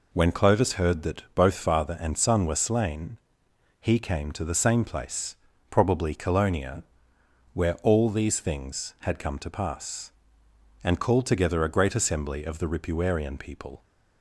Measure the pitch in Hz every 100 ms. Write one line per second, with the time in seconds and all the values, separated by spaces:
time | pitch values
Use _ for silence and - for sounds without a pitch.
0 | _ 87 85 - 101 107 131 - 87 82
1 | 80 - - - 92 - - 80 76 80
2 | 80 78 - 113 82 76 - 117 98 76
3 | 85 117 _ _ _ _ _ _ - 117
4 | - 82 73 - 80 85 117 117 110 78
5 | 62 - - - _ _ _ - 95 82
6 | 80 76 - 90 101 82 65 71 - _
7 | _ _ _ _ _ - 85 85 113 107
8 | 113 104 107 - - 71 67 - - _
9 | - 85 80 71 85 - 90 71 - -
10 | - _ _ _ _ _ _ _ 90 87
11 | - 120 127 98 87 85 80 95 98 117
12 | - 80 73 71 76 76 85 82 - 80
13 | 90 85 71 67 - 71 71 67 _ _
14 | _ _